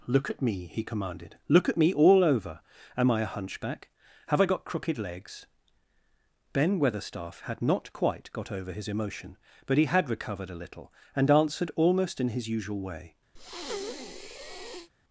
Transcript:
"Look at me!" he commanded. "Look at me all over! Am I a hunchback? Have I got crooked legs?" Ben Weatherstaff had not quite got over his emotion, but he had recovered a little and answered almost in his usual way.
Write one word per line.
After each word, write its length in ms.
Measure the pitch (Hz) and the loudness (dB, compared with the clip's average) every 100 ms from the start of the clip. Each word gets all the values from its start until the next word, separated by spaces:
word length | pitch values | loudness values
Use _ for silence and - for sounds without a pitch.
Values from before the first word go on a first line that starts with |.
| - | 4
"Look 240 | 131 - | 2 2
at 100 | - | 0
me!" 240 | 123 95 | 0 0
he 180 | 87 - | -4 -6
commanded. 540 | 107 110 95 82 90 - - | -4 -4 -4 -6 -14 -18 4
"Look 220 | 156 - | 4 4
at 80 | 170 | 4
me 160 | 160 | 2
all 300 | 147 160 190 | 6 6 8
over! 380 | 175 127 95 78 _ - - - | 6 2 -2 -12 _ -20 -12 2
Am 140 | 127 | 2
I 100 | 110 | 2
a 60 | 110 | -2
hunchback? 640 | - 98 - 113 151 - _ _ - - | -4 -8 -6 -8 -8 -14 _ _ -20 -2
Have 140 | 147 | 2
I 60 | 185 | 4
got 180 | 185 | 2
crooked 340 | - - - 139 | -2 -4 -4 -4
legs?" 480 | 92 90 - - - _ _ _ _ _ _ _ _ _ _ | -4 -6 -12 -18 -20 _ _ _ _ _ _ _ _ _ _
Ben 260 | 139 165 196 | 0 2 4
Weatherstaff 640 | 139 101 - 95 85 - | 2 0 -8 -8 -10 -10
had 180 | - 113 | -8 -2
not 320 | 120 190 - | 0 0 -2
quite 400 | - 151 87 - | 0 0 0 -10
got 180 | - 98 | -10 -6
over 220 | 101 92 | -6 -6
his 160 | 90 101 | -6 -4
emotion, 480 | 104 104 - 82 - _ - - | -4 -4 -6 -14 -18 _ -20 0
but 120 | 135 | 2
he 60 | |
had 240 | 147 180 143 | 4 2 2
recovered 420 | 110 - 98 92 | -4 -4 -6 -8
a 120 | 85 | -8
little 280 | 85 - 71 _ - | -10 -14 -18 _ -8
and 160 | 139 135 | 0 6
answered 420 | 147 156 - 175 - | 6 4 -2 -4 2
almost 420 | 180 185 180 - | 4 4 0 -2
in 120 | 123 | -2
his 180 | 117 113 | -2 -2
usual 320 | 113 98 101 | -4 -2 -6
way. 360 | 95 80 82 _ _ - - 349 294 403 403 587 - - - 539 - 370 453 359 339 _ _ | -6 -8 -12 _ _ -20 -16 -12 -8 -6 -6 -10 -14 -14 -16 -16 -14 -14 -12 -14 -16 _ _